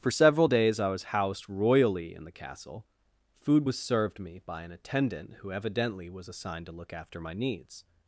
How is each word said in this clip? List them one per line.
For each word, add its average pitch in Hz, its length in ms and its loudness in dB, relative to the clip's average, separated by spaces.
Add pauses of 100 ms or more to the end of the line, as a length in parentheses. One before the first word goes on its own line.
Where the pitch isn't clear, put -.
"For 123 100 0
several 156 380 6
days 113 340 4
I 101 100 2
was 95 160 -4
housed 98 440 -2
royally 101 640 4
in 78 120 -16
the 80 60 -14
castle. 76 540 -14 (480)
Food 147 340 2
was 131 140 -2
served 107 400 0
me 90 220 -12
by 82 240 -10
an 85 80 -14
attendant 107 640 -4
who 95 180 -10
evidently 101 580 -4
was 92 180 -14
assigned 82 380 -10
to 87 60 -14
look 85 200 -14
after 82 280 -12
my 82 120 -8
needs. 110 520 -6 (240)